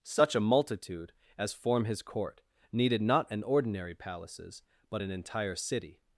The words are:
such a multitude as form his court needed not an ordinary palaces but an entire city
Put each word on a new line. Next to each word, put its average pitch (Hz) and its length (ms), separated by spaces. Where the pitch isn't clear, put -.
such - 320
a 120 40
multitude 107 720
as 104 160
form 120 320
his 107 160
court - 400
needed 120 300
not 123 300
an 104 120
ordinary 101 520
palaces 87 680
but 107 140
an 95 100
entire 95 440
city - 460